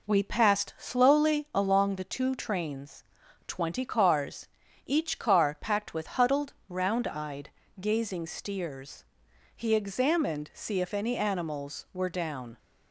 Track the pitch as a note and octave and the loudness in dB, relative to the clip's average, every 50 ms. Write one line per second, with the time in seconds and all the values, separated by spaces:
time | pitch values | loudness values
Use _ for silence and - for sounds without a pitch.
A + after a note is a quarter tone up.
0 | _ - G#3 G3 G3 - - A3 A#3 G#3 G3+ - - - - - - - - B3 | _ 2 2 2 2 2 2 4 4 4 4 2 -2 -8 -12 -16 -14 -6 2 6
1 | B3+ C4+ D4 D4+ D4+ D#4 D4+ D4 D4 _ - G3+ G3+ G3 F#3+ G3 G3 G3+ G3 F3+ | 6 6 6 6 4 2 2 0 -2 _ -2 0 2 4 4 4 2 2 -2 -4
2 | F#3 _ - - B3+ C4 C4 - - - G#3 F3+ E3+ D3+ C#3 C3+ C#3 - - - | -6 _ -4 -2 -2 -2 -2 -4 -4 -4 -4 -2 -2 -4 -6 -8 -10 -14 -16 -20
3 | _ _ _ _ _ - - _ _ - - - E3+ E3 E3+ B3+ C4 - - A#3 | _ _ _ _ _ -20 -20 _ _ -12 -4 -4 -4 -2 -2 -4 -6 -2 2 4
4 | G3+ F3+ D#3+ D3 C#3+ C#3 - - - _ _ _ _ _ _ _ _ - C4+ D4+ | 6 6 6 4 0 -4 -8 -14 -18 _ _ _ _ _ _ _ _ 0 0 0
5 | D#4+ - - - - A#3 G3 F3 D#3 C#3+ D3+ _ - - G#3 G#3+ - - - D#3+ | 0 -2 -8 -4 2 4 6 6 6 2 0 _ -2 -2 -2 -2 -2 -4 -8 -8
6 | D#3 - - - B3 - C#4 C#4+ D4 - - _ _ _ F3+ F#3 F3+ F#3+ A3 B3 | -6 -4 2 2 4 4 4 0 0 -4 -10 _ _ _ -4 -2 0 0 0 0
7 | A#3 - - D#3 D3+ D3+ C#3+ C#3+ C#3+ - _ _ _ _ _ - F3+ G#3 G#3+ A3+ | -2 -2 -4 -4 -6 -6 -6 -8 -10 -12 _ _ _ _ _ -6 -2 0 0 0
8 | A3+ G3+ F#3+ F3 E3 D#3+ - - - - G3+ F#3+ F3+ D#3 C3+ C3+ C3+ - - - | 0 -2 -4 -6 -6 -6 -10 -10 -8 -6 -4 -4 -4 -6 -6 -10 -12 -14 -18 -20
9 | _ _ _ _ _ _ _ _ _ _ _ - - A3 A3 A3 G3+ G3 F#3 - | _ _ _ _ _ _ _ _ _ _ _ -6 0 2 2 2 0 -2 -2 0
10 | B3+ C#4+ E4 F4 C#4 F3 D3+ D3 D3+ - _ - - - G#3+ F3+ F3+ - - G3+ | 2 2 2 2 2 0 -2 -4 -6 -8 _ -14 -6 -2 0 -2 0 0 -2 -4
11 | G#3 A#3 B3 - G#3 G#3 G3 F3+ E3+ D#3 D3+ C#3+ C#3+ C#3+ - - - _ - F#3 | -2 -2 -2 0 0 0 0 -2 -2 -4 -4 -6 -6 -8 -10 -14 -16 _ -4 -4
12 | F#3 F3+ E3 F#3 E3+ D#3+ D3 C3 B2 A#2 A#2 _ _ _ _ _ _ _ | -4 -2 -2 -4 -4 -4 -6 -6 -8 -10 -12 _ _ _ _ _ _ _